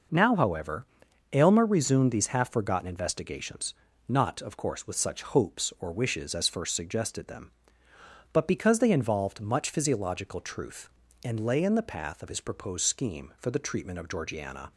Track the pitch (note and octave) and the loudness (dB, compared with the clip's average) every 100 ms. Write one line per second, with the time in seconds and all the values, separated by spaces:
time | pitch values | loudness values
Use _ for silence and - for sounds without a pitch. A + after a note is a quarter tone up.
0 | _ D#3+ A3+ G#3 A2+ D#2 D#2 D2+ - _ | _ 4 6 6 4 2 -4 -8 -8 _
1 | _ _ _ C#3 D#3+ G#3+ A3+ G3 C3 C3+ | _ _ _ 6 8 8 6 2 4 4
2 | C3 A#2 - B2+ A#2+ A#2 G2+ F#2 F2+ F2 | 4 2 0 0 0 0 0 -2 -2 -4
3 | F2 - E2 C#2+ - - - - _ _ | -4 -4 -8 -8 -10 -8 -10 -10 _ _
4 | - C3 G2+ - A#2+ - F#2 C#2+ - F2+ | -2 2 2 -2 -12 -6 -6 -6 -8 -4
5 | F2+ D2+ - C#3+ F#2+ - - - F2+ F2+ | -4 -6 2 4 4 -2 -8 -6 -6 -2
6 | B2+ E2 D2 F2 E2 F2 D#2+ - F2 A2+ | -2 -2 -6 -2 -2 -2 -4 -4 -4 -4
7 | A2 - - A#2+ - _ _ _ _ - | -4 -8 -12 -14 -16 _ _ _ _ -20
8 | - - _ E3 D#3 F3+ G#3+ A3+ A#3+ D#3+ | -20 -20 _ 0 2 2 4 6 6 4
9 | A2 G#2 G2 - G#2 C3 - - D3+ A#2 | 4 2 0 -4 -2 0 0 -2 0 0
10 | F#2 F2+ G2+ - - - C2 - - _ | -2 -4 -6 -10 -8 -10 -10 -12 -18 _
11 | _ _ B2 A2 A2+ C3+ F#3+ A3 A3+ F2+ | _ _ -4 -2 0 2 2 0 0 -8
12 | D2+ E2 - - - - G#2 F2+ - - | -8 -8 -10 -8 -8 -8 -6 -2 -2 -2
13 | B2 D2+ C#2 _ B2+ - - G#2+ F#2+ F2 | -4 -6 -14 _ -4 -4 -4 -6 -6 -10
14 | D2+ - D#2 D#2 C#2 C2+ C2+ | -8 -6 -6 -8 -10 -12 -14